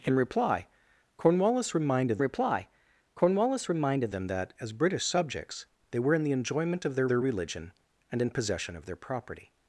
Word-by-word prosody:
In 130 Hz, -, +3 dB
reply 130 Hz, -2 st, +1 dB, 0.5 s
Cornwallis 200 Hz, +7 st, +3 dB
reminded 130 Hz, -6 st, +2 dB
reply 245 Hz, -, 0 dB, 0.5 s
Cornwallis 210 Hz, +7 st, +2 dB
reminded 135 Hz, -, 0 dB
them 95 Hz, -1 st, -5 dB
that, 95 Hz, -1 st, -4 dB
as 115 Hz, -3 st, -8 dB
British 160 Hz, +7 st, +1 dB
subjects, 175 Hz, -8 st, -2 dB, 0.2 s
they 120 Hz, -, -3 dB
were 140 Hz, +7 st, +4 dB
in 160 Hz, -, +2 dB
the 145 Hz, -2 st, +1 dB
enjoyment 155 Hz, +7 st, -1 dB
of 140 Hz, -, -2 dB
their 130 Hz, -1 st, +2 dB
their 125 Hz, -1 st, +3 dB
religion 90 Hz, -, -3 dB, 0.4 s
and 120 Hz, -, -1 dB
in 120 Hz, -, +2 dB
possession 110 Hz, -8 st, -3 dB
of 80 Hz, -, -16 dB
their -, -, -9 dB
property. -, -, -9 dB
135 Hz, 165 wpm, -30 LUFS, 120-170 Hz, 0.5 s, were